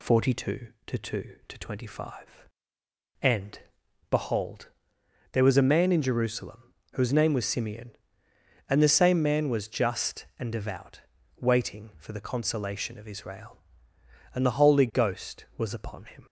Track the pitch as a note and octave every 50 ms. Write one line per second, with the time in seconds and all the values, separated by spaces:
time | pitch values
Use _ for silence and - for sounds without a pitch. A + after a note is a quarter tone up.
0 | - - A#2+ A2+ A2 C3 A#2+ - - A#2 G#2 G#2+ A#2 - - _ _ - - A#2
1 | - - - G2+ G2 A2+ - - _ - - - - - G#2+ G2+ A2+ G#2+ - -
2 | G2+ - - - - - - - - - _ _ _ _ _ _ _ _ _ _
3 | _ _ _ _ - C3+ A#2+ G2+ F#2+ G#2 - - - _ _ _ _ _ _ _
4 | _ _ - A#2+ - - A#2+ G#2 F#2 F#2+ G#2 - - - _ _ _ _ _ _
5 | _ _ _ _ _ _ - C3 C3 C3+ B2+ C3+ C3 C3 D3 E3 F3+ F#3 F#3 E3
6 | C3+ C3 A#2+ A#2 A2+ A2 - - G2+ F2 - - - _ _ _ _ _ - -
7 | B2+ A#2 C3+ D3+ D#3 D#3+ D3 B2+ A2 - - B2+ A2+ A2 G#2+ A2+ A#2+ A#2+ - _
8 | _ _ _ _ _ _ _ _ _ _ _ _ _ - C3+ D3 D3+ D3 - -
9 | F3 F3+ F3+ E3+ D#3 D3 D3 D3+ D#3 C#3+ A#2+ G#2+ G#2 - - - B2 A#2 A#2+ -
10 | - - - - - - _ - B2 A#2 A2 A2+ G#2 G#2+ F#2+ - - - - -
11 | _ _ _ _ _ _ _ _ B2 B2 B2 B2+ A#2+ - - G#2+ G#2 A2 - -
12 | - - G#2 G#2 - - - A#2+ A2+ - - A2 G2+ G2 G2+ F#2+ - - G#2 G#2
13 | G#2+ A2 G2+ - - G2 G2 G2+ G#2+ A2 - _ _ _ - - _ _ _ _
14 | _ - - - - - - B2+ C3 B2+ A2+ C3+ D3 D3 D3 C#3+ C3+ A#2 _ C3
15 | A#2 G2+ F#2 - - - - - - _ _ - A#2 G#2 G#2 G#2 - - - D#2
16 | G#2+ - - - - _